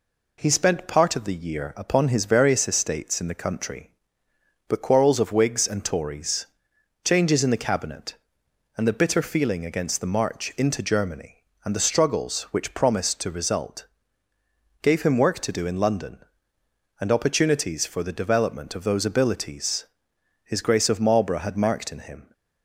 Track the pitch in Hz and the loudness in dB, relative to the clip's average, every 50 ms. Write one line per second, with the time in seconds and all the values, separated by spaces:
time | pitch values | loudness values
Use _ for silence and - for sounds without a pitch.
0 | _ _ _ _ _ _ _ _ - 151 147 - - 185 180 170 - - - 156 | _ _ _ _ _ _ _ _ 0 0 2 4 2 2 2 0 -6 0 4 4
1 | 165 170 - 131 107 104 92 85 82 82 78 76 71 73 - - 98 - - 135 | 4 4 0 -4 -4 -6 -6 -6 -6 -6 -6 -4 -6 -8 -10 -12 -4 2 2 2
2 | 151 139 120 110 98 - 110 117 135 139 135 - - - - - - - 80 76 | 4 4 2 0 2 4 4 4 6 4 4 2 0 0 0 -2 -2 -2 -4 -6
3 | - - - - 90 85 87 - - 98 87 - - - 71 64 - _ _ _ | -4 -6 -6 -4 -4 -6 -6 -4 -4 -6 -4 -4 -8 -10 -10 -12 -14 _ _ _
4 | _ _ _ _ _ _ _ _ _ _ _ _ _ _ - - - - 131 131 | _ _ _ _ _ _ _ _ _ _ _ _ _ _ -4 -4 2 4 6 6
5 | 135 143 139 127 110 - 104 110 110 117 120 - - - 107 101 - - - 85 | 6 6 4 4 0 2 4 4 4 4 2 -2 -2 -2 -2 -6 -4 -2 -4 -2
6 | 76 73 73 76 82 - - - - _ _ _ _ _ _ _ _ _ _ _ | -4 -4 -8 -8 -6 -6 -6 -6 -8 _ _ _ _ _ _ _ _ _ _ _
7 | _ - 175 180 175 156 156 135 139 131 120 - - - 98 87 - 78 69 - | _ 2 2 2 4 4 2 2 2 2 0 0 0 -2 -2 -2 -2 -8 -12 -12
8 | _ - - _ _ _ _ _ _ _ _ _ _ _ _ - 113 113 107 - | _ -14 -16 _ _ _ _ _ _ _ _ _ _ _ _ 0 0 0 2 2
9 | 170 165 - 170 151 - - 160 143 120 98 87 82 85 - 92 90 85 - - | 0 2 2 0 -2 0 -2 0 0 0 0 -2 -4 -6 -4 -4 -4 -4 -6 -4
10 | - 90 95 110 110 - - - - - - - 131 143 139 - 104 - 110 104 | -4 -2 0 0 0 0 -4 -8 -10 -10 -2 0 0 0 0 -2 0 0 0 0
11 | 101 90 78 69 69 - _ _ _ _ _ _ _ 104 101 104 - - - - | 0 -2 -6 -10 -14 -18 _ _ _ _ _ _ _ -6 -2 0 -2 2 4 4
12 | 160 151 - 82 64 62 - - - - - 98 - - _ - 139 127 113 95 | 4 4 2 -2 -4 -4 -6 -8 -8 -4 -4 -4 -4 -4 _ 2 2 2 2 2
13 | 87 - - _ - 98 80 87 82 - 110 87 65 - _ - - _ _ _ | -2 -2 -4 _ -6 -6 -6 -4 -2 -2 -2 -2 -4 -8 _ -18 -20 _ _ _
14 | _ _ _ _ _ _ _ _ _ _ _ _ _ _ _ _ - 143 156 160 | _ _ _ _ _ _ _ _ _ _ _ _ _ _ _ _ 2 2 2 4
15 | - 160 135 117 131 175 175 - - - 95 95 87 87 90 95 101 107 107 90 | 2 2 4 4 4 2 2 -2 -8 -6 -4 -4 -4 -4 0 0 2 2 0 -2
16 | 78 65 - - - _ _ _ _ _ _ _ _ _ _ _ _ _ _ _ | -6 -10 -14 -18 -20 _ _ _ _ _ _ _ _ _ _ _ _ _ _ _
17 | 101 101 117 117 - 143 - - 156 156 151 147 - 92 80 73 - - - 92 | 0 0 0 0 0 -2 0 2 2 2 2 0 -2 -6 -4 -6 -6 -6 -4 -6
18 | 85 90 85 - 95 90 113 117 117 - - - 73 - - 95 90 107 101 101 | -6 -6 -6 -6 0 2 2 2 2 0 -4 -8 -12 -12 -12 -6 -2 -2 -2 0
19 | 98 110 92 127 131 120 98 - - - 71 71 - - - - - _ _ _ | -2 0 2 2 2 2 0 -4 -6 -12 -10 -8 -6 -4 -6 -6 -8 _ _ _
20 | _ _ _ _ _ _ _ _ _ _ 110 104 - - 113 110 - - 110 98 | _ _ _ _ _ _ _ _ _ _ -6 -2 2 2 2 4 4 2 0 2
21 | 110 110 113 113 107 95 87 82 82 101 92 101 104 110 107 - - - 76 69 | 4 4 4 4 4 2 -2 -4 -4 -6 -2 0 0 0 0 -2 -6 -12 -12 -12
22 | - - 71 69 67 _ _ _ _ _ _ _ | -14 -16 -16 -16 -18 _ _ _ _ _ _ _